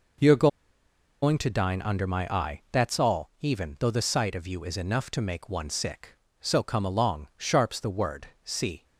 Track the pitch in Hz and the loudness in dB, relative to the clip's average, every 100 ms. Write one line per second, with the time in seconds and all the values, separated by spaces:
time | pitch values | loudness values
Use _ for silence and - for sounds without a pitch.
0 | _ _ 143 143 147 _ _ _ _ _ | _ _ 6 8 6 _ _ _ _ _
1 | _ _ 143 151 139 110 92 92 104 98 | _ _ 0 2 0 0 0 0 -2 -2
2 | 95 90 90 95 76 73 _ 131 117 - | 0 -2 -2 -2 -4 -8 _ 0 0 2
3 | 123 87 73 _ 147 110 82 71 120 113 | 2 2 -4 _ -4 -2 -4 -2 0 0
4 | - 143 107 92 85 90 82 90 90 120 | 0 0 0 -4 -6 -8 -6 -6 -2 -2
5 | - - 101 85 - 90 76 - - - | -2 -4 -4 -6 -6 -6 -4 -6 -6 -8
6 | - _ _ _ - - - 117 95 98 | -18 _ _ _ 0 0 0 -2 0 2
7 | 117 76 76 _ - 151 117 - 113 95 | 0 0 -10 _ 2 2 2 -2 -4 -2
8 | 90 71 - _ - - 110 78 _ | -2 -4 -16 _ -10 -4 -4 -6 _